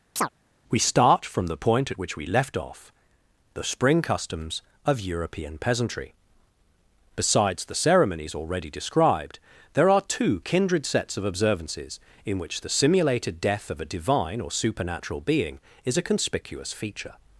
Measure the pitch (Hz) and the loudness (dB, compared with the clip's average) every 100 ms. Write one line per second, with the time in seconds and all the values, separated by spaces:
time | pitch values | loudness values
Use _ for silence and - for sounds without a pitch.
0 | _ - 143 _ _ _ _ - - - | _ -4 -4 _ _ _ _ 0 2 6
1 | 127 170 - - 87 80 117 113 135 - | 6 6 2 -4 -2 0 2 2 0 -6
2 | 87 - 76 104 135 95 65 - - _ | -8 -8 0 0 0 -6 -8 -14 -20 _
3 | _ _ _ _ _ - - - 127 165 | _ _ _ _ _ -8 -8 2 4 4
4 | - 107 - 82 80 - _ _ - 131 | 2 -4 -4 -8 -6 -10 _ _ -2 -2
5 | 95 85 82 - 76 78 120 120 117 - | -2 -4 -4 -6 -10 -6 -2 0 -2 -4
6 | 67 _ _ _ _ _ _ _ _ _ | -12 _ _ _ _ _ _ _ _ _
7 | _ - - - 101 90 - 82 151 185 | _ -4 2 4 4 0 -8 -2 4 4
8 | 123 82 78 80 80 90 80 - - 160 | 4 -2 -6 -8 -4 -6 -6 -10 -2 4
9 | 160 87 71 - _ - - - 180 196 | 4 2 -4 -16 _ -20 -4 2 4 4
10 | - - 226 92 - 175 196 175 - 123 | 2 0 0 0 0 2 2 0 0 -2
11 | - - 98 87 110 95 78 - 67 - | -2 -4 -4 0 2 0 -4 -10 -12 -14
12 | _ - - 98 80 - 90 - 139 185 | _ -12 -4 -4 -4 -8 -4 2 4 4
13 | 151 123 - 85 104 101 - 80 78 92 | 2 0 -4 -2 0 0 -4 -8 -6 -4
14 | 82 139 82 113 78 - 117 - 87 82 | 0 2 0 -6 -6 -2 -2 -2 -4 -4
15 | - 78 73 151 82 65 _ - - 131 | -6 -6 -2 0 -2 -8 _ -10 -4 -4
16 | - 208 - - - 69 67 - 110 - | 0 -2 0 -6 -8 -12 -12 -8 -10 -10
17 | - - _ | -14 -16 _